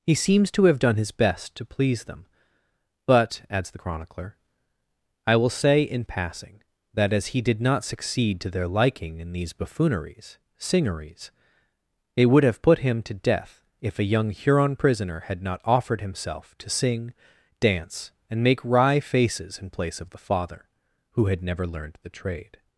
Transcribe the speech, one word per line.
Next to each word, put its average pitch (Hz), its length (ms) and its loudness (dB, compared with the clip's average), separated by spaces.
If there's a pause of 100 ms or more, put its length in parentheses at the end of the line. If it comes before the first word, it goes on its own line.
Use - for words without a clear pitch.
He 165 100 4
seems 196 360 2
to 196 140 4
have 156 140 6
done 120 160 4
his 107 160 -2
best - 440 -2
to 120 100 -12
please 131 400 -2
them; 80 200 -16 (800)
but," 117 440 4
adds 98 220 -4
the - 60 -18
chronicler,"' 87 640 -8 (920)
I 113 80 4
will 120 140 2
say 147 340 2
in 123 220 -4
passing, - 580 -10 (300)
that 104 200 2
as 104 140 0
he 127 140 -2
did 110 200 0
not 131 240 0
succeed - 560 -4
to 95 100 -6
their 90 160 -2
liking 90 520 -2
in 85 140 -10
these 87 200 -6
buffooneries - 840 -4 (200)
(singeries) 85 760 -4 (840)
it 123 100 6
would 139 160 6
have 120 180 2
put 160 180 4
him 117 240 -2
to - 100 -12
death - 500 -2 (180)
if - 180 -4
a 107 40 2
young 110 280 2
Huron 139 440 2
prisoner 101 460 0
had 90 200 -8
not 92 240 -6
offered 120 360 0
himself 85 580 -10
to - 100 -16
sing, 117 440 -4 (460)
dance, 92 520 0 (180)
and 113 140 -2
make 127 220 2
wry 127 340 4
faces 117 600 -2
in 95 100 -12
place 87 320 -8
of 90 100 -12
the - 60 -20
father, - 500 -6 (440)
who 113 160 2
had 92 160 0
never 90 240 -4
learned 80 360 -10
the 92 60 -14
trade. - 500 -10 (200)